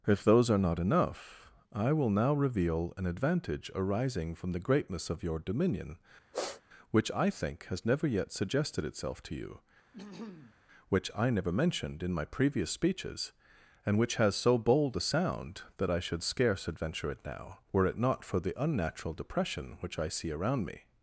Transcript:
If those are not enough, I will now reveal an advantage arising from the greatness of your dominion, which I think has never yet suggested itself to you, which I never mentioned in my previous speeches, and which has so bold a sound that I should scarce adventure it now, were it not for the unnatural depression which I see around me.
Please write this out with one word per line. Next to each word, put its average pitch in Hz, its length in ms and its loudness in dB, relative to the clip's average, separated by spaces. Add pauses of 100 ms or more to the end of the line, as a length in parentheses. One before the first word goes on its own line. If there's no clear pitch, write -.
If 104 160 4
those 117 260 8
are 107 80 6
not 87 220 2
enough, 110 720 0 (200)
I 117 220 0
will 147 160 2
now 110 240 4
reveal 92 640 2
an 95 80 -2
advantage 90 720 0
arising 95 580 0
from 90 180 -4
the 87 80 -2
greatness 95 520 0
of 82 100 -4
your 82 160 -2
dominion, 92 640 -4 (920)
which 107 200 4
I 160 200 2
think - 340 -6
has 95 220 -4
never 143 200 2
yet 107 240 0
suggested 107 540 -2
itself 69 380 -6
to - 120 -8
you, 52 260 -10 (1300)
which 95 260 0
I 120 160 0
never 92 200 0
mentioned 87 520 0
in 90 100 -2
my 78 120 -2
previous 131 440 0
speeches, - 600 -4 (540)
and 104 120 2
which 117 200 2
has 104 180 4
so 123 220 4
bold 123 400 2
a - 40 -2
sound 85 600 -2 (160)
that 95 120 0
I 87 120 2
should 85 220 -4
scarce 113 440 0
adventure 78 420 -4
it - 160 -8
now, - 360 -12 (100)
were 95 160 6
it 78 100 0
not 120 280 0
for 92 160 0
the 90 200 -4
unnatural 104 520 -2
depression 80 680 -6
which - 180 -8
I 80 120 -2
see 80 240 -4
around 101 320 0
me. - 240 -12 (140)